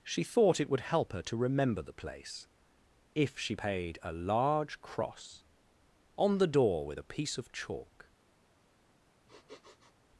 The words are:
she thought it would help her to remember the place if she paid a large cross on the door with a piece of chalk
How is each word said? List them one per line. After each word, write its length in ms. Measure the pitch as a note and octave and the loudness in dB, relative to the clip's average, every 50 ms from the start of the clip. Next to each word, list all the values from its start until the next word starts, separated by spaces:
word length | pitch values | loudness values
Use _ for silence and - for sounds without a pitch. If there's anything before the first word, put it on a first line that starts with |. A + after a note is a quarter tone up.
| _ | _
she 200 | - - - D#3+ | -4 -4 -4 -4
thought 360 | - - A#3+ A3 F#3 D#3+ - | 0 4 6 6 6 6 4
it 100 | D3 - | 2 0
would 100 | C#3 A#2+ | 0 -2
help 340 | - - E3 D#3+ B2+ - - | 0 2 2 2 2 0 -4
her 80 | F2+ | -6
to 160 | - - A#2 | -6 -4 -2
remember 440 | A2+ B2 B2+ C3+ C#3 C#3 B2+ A2 F2+ D2 | 0 0 2 2 4 4 2 2 0 -4
the 100 | - - | -10 -12
place 540 | - - D#2 C2+ C#2 C#2 - - - - _ _ _ _ _ _ _ _ _ _ _ _ _ _ | -10 -10 -10 -10 -10 -14 -14 -16 -16 -16 _ _ _ _ _ _ _ _ _ _ _ _ _ _
if 240 | D3+ D3 C3+ - | 2 2 2 0
she 180 | - - - | -6 -4 -4
paid 460 | G#2+ - - G#2 G2 F#2 F2 E2+ E2 - | -4 -2 -2 -2 0 0 -2 -4 -8 -8
a 100 | - F2+ | -8 -6
large 720 | E2 E2 F2 F#2 G#2+ A#2 B2+ C#3+ D3+ D3+ D3+ D3 - - | -6 -4 0 0 2 2 4 2 2 0 -2 -4 -8 -14
cross 640 | - - - - - - - - - - - - _ _ _ _ _ _ _ _ _ _ _ _ _ _ _ | -14 -8 -4 -4 -4 -4 -6 -12 -18 -20 -20 -20 _ _ _ _ _ _ _ _ _ _ _ _ _ _ _
on 200 | - F3+ G#3 G3+ | 2 2 2 4
the 100 | F#3+ F#3+ | 4 2
door 380 | E3 C#3 D3 B2+ G#2+ F2 D#2 C#2+ | 4 6 6 6 6 4 2 -2
with 140 | D2 C#2+ | -4 -8
a 60 | C#2+ | -10
piece 340 | - _ - - D3+ - - | -10 _ -6 -4 -4 -4 -4
of 160 | - A#2+ - | -6 -8 -8
chalk 540 | - - - - F#2+ C2+ - - _ _ - _ _ _ _ _ _ _ _ _ _ _ _ _ _ _ _ _ _ _ _ _ _ _ _ _ - - _ _ - - _ - - _ _ - _ _ _ _ _ | -12 -12 -8 -8 -8 -8 -8 -14 _ _ -20 _ _ _ _ _ _ _ _ _ _ _ _ _ _ _ _ _ _ _ _ _ _ _ _ _ -20 -20 _ _ -20 -20 _ -20 -20 _ _ -20 _ _ _ _ _